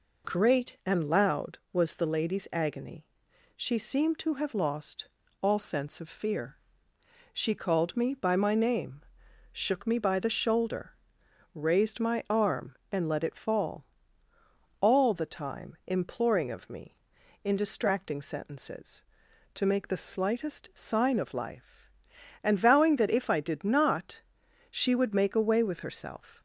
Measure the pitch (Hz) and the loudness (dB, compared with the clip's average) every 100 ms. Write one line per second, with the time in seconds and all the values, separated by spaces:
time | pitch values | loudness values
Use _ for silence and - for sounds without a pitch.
0 | _ _ - 175 226 262 247 - - 185 | _ _ -6 2 4 4 2 -8 0 0
1 | 147 175 202 147 - - _ 180 165 - | 2 4 4 0 -4 -12 _ 0 0 0
2 | 160 160 165 190 - 165 156 139 135 143 | 0 0 0 -4 -4 -2 -2 -4 -12 -14
3 | _ _ _ _ _ - - 233 - 269 | _ _ _ _ _ -10 -2 -2 0 0
4 | 320 311 320 262 285 208 151 147 - - | 0 0 -2 -2 -2 0 0 -2 -10 -14
5 | - _ _ _ 196 208 - 147 143 - | -16 _ _ _ 0 0 0 -4 -4 -10
6 | 160 - 214 190 123 - _ _ _ _ | -14 -6 -4 -2 -6 -14 _ _ _ _
7 | _ _ - - - 208 - 165 170 - | _ _ -12 -4 -2 -2 2 2 2 0
8 | 247 277 180 180 208 220 226 233 135 139 | -2 0 0 2 2 2 0 0 -4 -14
9 | - - - - - - - 185 226 233 | -20 -20 -20 -20 -20 -10 -4 -2 0 0
10 | 202 190 220 - 233 226 233 110 - _ | 2 0 0 0 0 0 0 -4 -10 _
11 | _ _ _ _ _ 156 156 180 214 - | _ _ _ _ _ -4 2 2 2 0
12 | 226 233 - 220 208 135 - - _ 196 | -2 -2 0 2 2 0 -6 -18 _ -2
13 | 160 151 160 - - 220 165 - _ _ | 0 0 -2 -4 -2 0 0 -6 _ _
14 | _ _ _ _ _ _ _ _ 208 269 | _ _ _ _ _ _ _ _ 4 6
15 | 262 175 156 - 143 - - 160 - 185 | 4 2 -4 -4 -6 -6 -12 -14 -2 -2
16 | 180 - 233 202 127 98 - 92 - _ | -2 0 2 2 0 -6 -10 -14 -14 _
17 | _ _ - _ 202 202 202 - 214 190 | _ _ -20 _ -2 -2 -2 0 0 0
18 | - 143 - 143 - 139 - - - - | -4 -8 -6 -8 -8 -12 -12 -12 -14 -20
19 | _ _ _ _ _ - 196 196 - 180 | _ _ _ _ _ -2 0 0 -2 -6
20 | - - 185 240 302 - - - - 220 | -4 -2 -2 -2 -6 -10 -18 -14 -4 0
21 | 254 233 131 127 113 123 _ - _ _ | 2 0 -2 -4 -6 -10 _ -20 _ _
22 | _ - - - 208 202 226 285 320 294 | _ -20 -20 -4 0 4 6 8 6 4
23 | - 247 - 165 147 156 196 269 302 160 | 2 2 2 -2 0 -4 0 2 2 0
24 | - - _ _ _ _ _ - - 247 | -6 -20 _ _ _ _ _ -4 0 2
25 | 247 196 196 220 214 220 220 170 - - | 2 2 2 2 2 2 2 -2 -8 -8
26 | - - - - | -10 -12 -18 -20